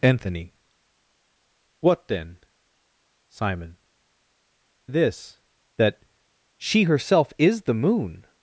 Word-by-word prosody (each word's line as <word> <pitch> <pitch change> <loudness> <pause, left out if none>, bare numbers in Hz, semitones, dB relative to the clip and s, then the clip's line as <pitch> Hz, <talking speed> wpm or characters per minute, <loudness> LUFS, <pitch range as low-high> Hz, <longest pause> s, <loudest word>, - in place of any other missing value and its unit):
ANTHONY. 95 -9 +1 1.2
"What 175 +1 +2
then?" 85 0 -6 0.9
SIMON. 85 -4 -6 1.1
"This, - - -2 0.4
that - - +2 0.5
she 215 -1 +3
herself 150 -3 +3
is 195 +9 +4
the 125 - 0
Moon! 110 - -1
125 Hz, 80 wpm, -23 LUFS, -, 1.2 s, is